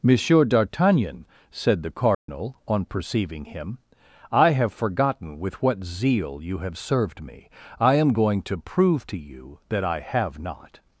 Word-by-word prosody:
"Monsieur 130 +6 +6
d'Artagnan," 125 - +2 0.3
said - - 0
the 80 - -6
cardinal, 120 - -2
on 105 -4 0
perceiving 85 -5 -4
him, 110 - -11 0.5
"I 170 - +7
have 120 - +1
forgotten 95 - -2
with 95 +2 -7
what 130 -7 +1
zeal 90 - -2
you 90 +4 -6
have 95 -4 -8
served - - -2
me. - - -17 0.3
I 130 +4 +5
am 150 -3 +4
going 105 -3 +2
to 100 - -5
prove 170 - +1
to 100 - -7
you 70 -3 -16
that - - -1
I - - -2
have - - -3
not." - - -12
105 Hz, 160 wpm, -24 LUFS, 85-130 Hz, 0.5 s, I